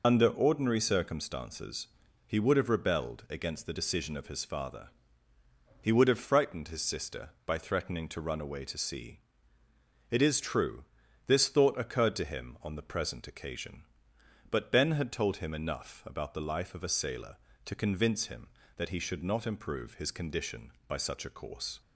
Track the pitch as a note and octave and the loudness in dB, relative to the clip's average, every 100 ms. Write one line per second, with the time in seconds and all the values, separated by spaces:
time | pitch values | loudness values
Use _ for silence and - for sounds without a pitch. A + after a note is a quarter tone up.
0 | A#2+ A#2+ A2+ - C3+ D#3 C3 A2+ - F#2+ | 6 8 6 6 4 4 2 2 4 2
1 | D#2+ D2+ - C2+ A#1+ - A1 - - _ | 2 -6 -6 -8 -8 -10 -10 -10 -12 _
2 | _ _ _ G#2+ A2 C#3 A#2 G#2+ F#2 E2 | _ _ _ 2 4 4 4 2 4 2
3 | A#1+ A1+ - E2 E2+ D#2 - D#2+ - F2+ | 0 -10 -10 -6 -4 -6 -6 -4 -2 -2
4 | D#2 D2 - C#2 - D2+ C2+ A#1 - _ | -2 -8 -6 -10 -6 -6 -6 -10 -18 _
5 | _ _ _ _ _ _ _ - A2 A2+ | _ _ _ _ _ _ _ -4 4 8
6 | B2+ A2+ - C#3+ C#3+ E2+ D#2 E2+ - C#2+ | 8 6 4 4 4 -6 -8 -6 -6 -6
7 | - - - _ - D#2+ - F#2+ - E2+ | -8 -10 -14 _ -4 -4 0 -2 -2 -6
8 | D#2 - D#2+ D#2 D2 C#2+ C2 - - C2 | -6 -6 -4 -4 -4 -8 -8 -8 -6 -8
9 | - - _ _ _ _ _ _ _ _ | -12 -18 _ _ _ _ _ _ _ _
10 | _ A#2+ D3 C#3 - A#2 D2+ A1 - _ | _ 4 4 2 0 0 0 -2 -18 _
11 | _ _ - C3+ - D3 C#3 - A#2 C3+ | _ _ 2 4 6 6 6 4 -2 4
12 | A2+ G2+ D2 C#2 B1 - D#2 D2+ - F2 | 4 2 -4 -4 -8 -10 -8 -8 -4 -4
13 | D#2 B1 - - C#2+ B1 - B1+ - _ | -2 -6 -12 -12 -10 -10 -12 -14 -20 _
14 | _ _ - _ - A2 - B2 D#3 D3 | _ _ -20 _ -2 -2 4 4 6 2
15 | B2+ - G#2 - E2 D#2 D#2+ C2 - - | -2 2 0 2 -4 -4 -4 -4 -8 -16
16 | - D2 D2 D#2 D2+ D#2+ F#2 E2+ F2 - | -10 -6 -6 -4 -4 -4 -4 -8 -4 -2
17 | D2 B1 G#1+ - _ - - G2+ G#2+ F#2 | -2 -6 -10 -16 _ -18 -12 -2 0 4
18 | A2+ G#2+ - A#1 - _ - - E2+ F2+ | 2 2 -6 -10 -16 _ -20 -8 -4 -4
19 | - E2 F2 A2+ A2+ G#2 - C#2 A#1 - | -4 -4 0 -2 -2 -6 -6 -6 -8 -8
20 | D2+ - E2 E2 - A#1 A#1 _ _ C#2+ | -8 -4 -4 -4 -4 -10 -16 _ _ -6
21 | - C2 - - - - - - _ | -4 -6 -10 -10 -12 -10 -10 -12 _